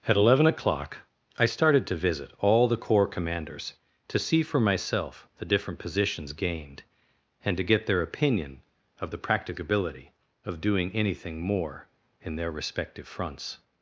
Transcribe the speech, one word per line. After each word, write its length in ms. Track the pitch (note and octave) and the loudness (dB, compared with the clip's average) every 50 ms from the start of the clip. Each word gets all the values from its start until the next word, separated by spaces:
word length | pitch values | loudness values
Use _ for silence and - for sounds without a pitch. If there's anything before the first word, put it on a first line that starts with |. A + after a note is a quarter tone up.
| _ | _
At 100 | - G#2+ | 4 4
eleven 300 | G2+ G2+ A#2 B2+ C3+ D#3 | 6 8 6 6 6 6
o'clock 500 | D#3 - - - G2+ D#2 C#2 C#2 - - - - _ _ _ _ _ _ | 4 2 2 0 0 0 0 -4 -10 -12 -18 -18 _ _ _ _ _ _
I 80 | - A#2+ | 0 0
started 400 | A#2+ - - D#3+ D#3+ C#3+ C3+ G2+ | 0 2 2 4 4 4 4 2
to 80 | - F#2+ | 0 -4
visit 360 | D#2+ E2+ F2+ D#2+ C#2+ C#2 - - _ | 0 2 0 0 0 -6 -12 -6 _
all 280 | - G2+ G#2+ A#2 B2 | 2 4 6 6 4
the 80 | A2+ A#2 | 4 2
corps 300 | A2+ - - A2 G#2 G2 | -2 0 2 4 4 4
commanders 720 | - - G2 E2+ E2 E2+ E2+ D#2 - - C#2+ - - - _ _ _ _ _ _ | 2 0 -4 -4 -2 -2 -4 -6 -8 -10 -12 -12 -14 -14 _ _ _ _ _ _
to 100 | - - | -4 -4
see 240 | G#2 - - E3 D#3+ | -4 0 0 0 0
for 180 | D3+ - - C3+ | 0 0 0 2
myself 680 | A2+ G#2 F#2+ E2 - - - G2+ E2 D2+ - - - _ _ | 4 4 2 0 0 -2 -4 -4 -4 -6 -10 -16 -20 _ _
the 80 | _ - | _ 0
different 340 | E2+ G2 G2 - - F2 - | 0 0 0 0 -4 -10 -8
positions 540 | - E2+ D2+ G2 G#2 - - - D2+ C#2+ D2+ | -8 -2 0 0 0 0 -2 -6 -8 -10 -6
gained 480 | - - F2 E2+ D#2+ D2+ C#2+ C#2 - - _ _ _ _ _ _ _ _ _ _ _ - | -4 -2 -2 -2 -4 -8 -12 -16 -20 -20 _ _ _ _ _ _ _ _ _ _ _ -2
and 100 | G2+ F#2 | -2 -2
to 80 | F2 F#2 | -2 2
get 220 | F#2+ A2 G#2 - | 2 2 2 4
their 160 | - G2 F2+ | 0 0 0
opinion 600 | E2 D#2+ - - D3+ C#3+ A#2 F#2+ D2 C2+ C2+ - _ _ _ _ _ _ _ _ | 0 -2 -2 -2 0 0 0 0 -2 -6 -12 -18 _ _ _ _ _ _ _ _
of 120 | G2 F2 | -8 -8
the 80 | G2+ | -8
practicability 960 | G2 - - A2+ G#2 - - E2+ - E2+ D#2 G#2 G#2 F#2 E2 - - - - _ _ _ _ _ _ _ | -10 -2 -2 -2 -2 -2 -8 -8 -8 -2 0 0 0 0 -2 -6 -10 -18 -20 _ _ _ _ _ _ _
of 160 | G2+ F2 D#2+ | -10 -8 -4
doing 340 | D#2+ G#2 G2+ F#2+ F2 F#2 F2+ | -2 0 0 2 0 0 0
anything 460 | A2 G#2+ G2+ F2 - - F2+ D#2+ D#2+ | 0 0 0 -2 -4 -8 -10 -8 -4
more 480 | E2+ F#2+ G#2 F#2+ E2 D2 D2+ E2+ - _ _ _ _ _ _ _ | -2 0 0 0 -2 -4 -8 -12 -18 _ _ _ _ _ _ _
in 160 | - E2+ D#2+ | -10 -8 -6
their 120 | D#2+ E2+ E2 | -4 -4 -4
respective 600 | D#2 D2+ - - - - E2 - _ - C#2+ | -4 -6 -8 -6 -6 -6 -8 -6 _ -16 -16
fronts. 500 | - - - F2+ D#2+ C#2 - - - - - _ _ _ _ | -14 -8 -8 -6 -6 -8 -10 -14 -14 -14 -16 _ _ _ _